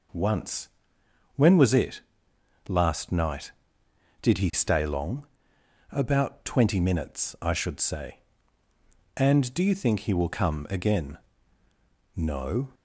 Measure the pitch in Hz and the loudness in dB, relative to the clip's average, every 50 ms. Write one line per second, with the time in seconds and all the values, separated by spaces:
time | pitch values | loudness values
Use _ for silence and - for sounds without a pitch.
0 | _ _ - 85 90 107 107 87 - - - - - _ _ _ _ _ _ _ | _ _ -6 -2 0 0 0 -2 -4 -6 -10 -12 -12 _ _ _ _ _ _ _
1 | _ _ _ _ _ _ _ - 139 165 190 175 139 107 120 127 82 - - - | _ _ _ _ _ _ _ 4 6 6 8 8 6 6 6 2 2 0 -6 -18
2 | _ _ _ _ _ _ _ _ _ _ _ _ _ - 95 87 87 82 82 - | _ _ _ _ _ _ _ _ _ _ _ _ _ 0 2 2 2 2 0 -4
3 | - - 92 85 82 80 71 71 - - _ _ _ _ _ _ _ _ _ _ | -6 -2 -2 0 0 -2 -4 -8 -10 -16 _ _ _ _ _ _ _ _ _ _
4 | _ _ _ _ - 120 104 90 98 85 - - - - 87 78 78 76 73 69 | _ _ _ _ 0 0 2 2 0 -2 -2 -4 -2 0 0 0 0 -2 -4 -4
5 | 73 80 - 147 143 _ _ _ _ _ _ _ _ _ _ _ _ _ - 143 | -4 -6 -6 -8 -10 _ _ _ _ _ _ _ _ _ _ _ _ _ -4 -4
6 | 131 - 143 139 139 - - _ _ - - 131 117 104 - 95 87 92 92 80 | -2 0 0 0 0 -2 -6 _ _ -2 2 2 2 4 2 2 2 2 2 0
7 | 67 - - - - - - _ 85 85 82 - - 90 73 - - - - 76 | -2 -6 -10 -10 -10 -10 -10 _ -4 -2 -2 -2 -4 -6 -6 -6 -6 -6 -6 -8
8 | 69 65 - _ _ _ _ _ _ _ _ _ _ _ _ _ _ _ _ _ | -10 -12 -14 _ _ _ _ _ _ _ _ _ _ _ _ _ _ _ _ _
9 | _ _ _ - 135 139 143 143 131 123 127 - 185 202 190 196 - 120 107 101 | _ _ _ 0 2 4 4 4 2 0 -2 -2 0 0 0 0 2 0 0 2
10 | - - 98 87 87 82 - - 98 82 78 76 71 - 98 92 - 107 104 92 | 0 0 0 2 0 0 0 0 0 0 0 -2 -6 -6 -6 -2 0 0 0 0
11 | 76 69 - - _ _ _ _ _ _ _ _ _ _ _ _ _ _ _ _ | -2 -6 -12 -16 _ _ _ _ _ _ _ _ _ _ _ _ _ _ _ _
12 | _ _ _ 95 82 78 71 69 65 67 87 123 139 131 - _ | _ _ _ -4 -4 -4 -4 -4 -6 -4 -4 -4 -6 -8 -12 _